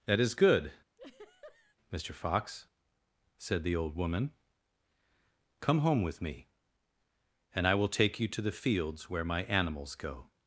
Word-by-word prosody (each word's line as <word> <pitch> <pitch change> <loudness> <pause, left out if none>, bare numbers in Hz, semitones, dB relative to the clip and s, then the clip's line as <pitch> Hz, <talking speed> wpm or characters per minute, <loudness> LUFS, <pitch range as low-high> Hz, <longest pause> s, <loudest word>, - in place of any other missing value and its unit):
"That 100 +1 +4
is 120 -1 +3
good, 195 +9 +5 1.2
Mister - - -7
Fox," - - -3 0.7
said 90 -6 -3
the 85 -1 0
old 80 -1 -3
woman. 90 - -2 1.3
"Come 150 +2 +3
home 150 -8 +4
with 80 -3 -5
me, - - -7 1.1
and 90 0 +1
I 95 - +6
will 100 0 +2
take 105 +2 +2
you 110 - +1
to 110 - -5
the 105 - -1
fields 80 - -2
where 85 -2 -2
my 85 +1 -1
animals 80 -8 -1
go." - - -10
95 Hz, 145 wpm, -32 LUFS, 85-110 Hz, 1.3 s, I